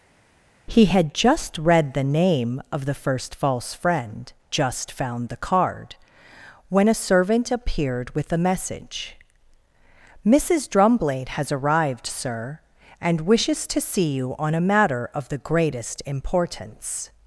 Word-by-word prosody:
He 230 -2 +8
had 175 -5 +2
just 255 - +2
read 160 -4 +3
the 140 - 0
name 140 -4 +1
of 150 -4 -5
the 140 - -1
first 135 -2 -4
false 130 -5 -2
friend, 130 - -3 0.2
just - - -1
found 120 -2 -6
the 120 - -11
card, 185 +3 -1 0.7
when 195 +2 +4
a 225 - +5
servant 225 +3 +2
appeared 140 - -4
with 150 +2 -4
a 170 - +1
message. 185 +1 -3 1.1
"Missus 290 - +3
Drumblade 195 - +3
has 145 -2 -4
arrived, 145 -2 0
sir, 125 +4 -6 0.4
and 170 -1 -1
wishes 230 +8 +3
to 300 - -1
see 180 - 0
you 130 0 -4
on 155 +1 -1
a 165 - 0
matter 190 - +3
of 145 -4 -6
the 145 - -6
greatest 150 -6 -2
importance." 140 +6 -4
160 Hz, 135 wpm, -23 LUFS, 135-195 Hz, 1.1 s, He